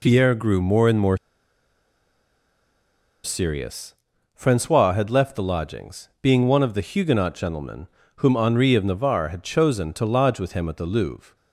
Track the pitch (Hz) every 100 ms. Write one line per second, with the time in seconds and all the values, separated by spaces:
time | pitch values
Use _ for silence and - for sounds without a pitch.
0 | 131 123 131 117 110 92 90 107 117 110
1 | 98 95 _ _ _ _ _ _ _ _
2 | _ _ _ _ _ _ _ _ _ _
3 | _ _ - - 87 73 62 - - _
4 | _ _ _ _ 139 123 - 156 95 98
5 | 104 127 135 - 92 87 73 58 50 -
6 | - _ 131 127 123 139 131 104 - 202
7 | 175 113 90 - 87 80 67 57 90 _
8 | _ _ 135 127 113 117 135 117 98 92
9 | 139 104 78 90 - - 160 110 80 -
10 | 110 123 135 113 92 90 82 78 85 113
11 | 82 58 - _ _